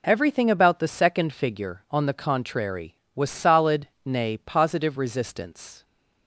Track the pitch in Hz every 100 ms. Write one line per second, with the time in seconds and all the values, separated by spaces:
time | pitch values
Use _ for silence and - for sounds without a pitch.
0 | - 220 294 - 233 185 180 175 160 -
1 | 175 175 160 - 131 101 98 90 _ 147
2 | 143 135 - 131 120 123 104 92 80 _
3 | _ - 139 - 175 160 160 151 139 _
4 | 131 127 113 110 - 160 156 170 156 135
5 | 127 123 117 - 87 - - - _ _
6 | _ _